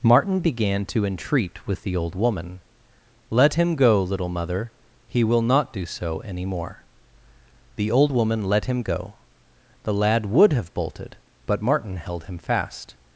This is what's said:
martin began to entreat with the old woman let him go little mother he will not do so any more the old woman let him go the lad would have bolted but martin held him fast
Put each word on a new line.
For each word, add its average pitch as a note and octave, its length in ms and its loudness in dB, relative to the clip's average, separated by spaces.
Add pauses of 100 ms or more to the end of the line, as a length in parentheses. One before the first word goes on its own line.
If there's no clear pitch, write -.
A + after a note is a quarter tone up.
martin C#3+ 360 4
began A2+ 440 0
to G#2 220 0
entreat G2 600 -2
with G2 160 -4
the F2+ 120 -4
old E2+ 200 -2
woman F#2 440 -4 (720)
let C3 260 4
him E3+ 220 0
go A#2 260 6
little F#2 280 -2
mother F2 420 -4 (360)
he A#2+ 160 0
will A#2 180 2
not B2+ 320 0
do F#2 120 -4
so E2 340 -6
any F#2 260 -6
more F2+ 380 -6 (960)
the G#2+ 120 0
old C#3 220 4
woman A2 340 0
let G2+ 220 0
him B2 160 -2
go F#2 320 -4 (720)
the G#2 100 0
lad G#2+ 320 0
would D#3 260 4
have G#2+ 220 -4
bolted - 420 -6 (300)
but G#2 160 0
martin A2 340 -2
held F2 280 -6
him F2+ 120 -10
fast - 580 -6 (200)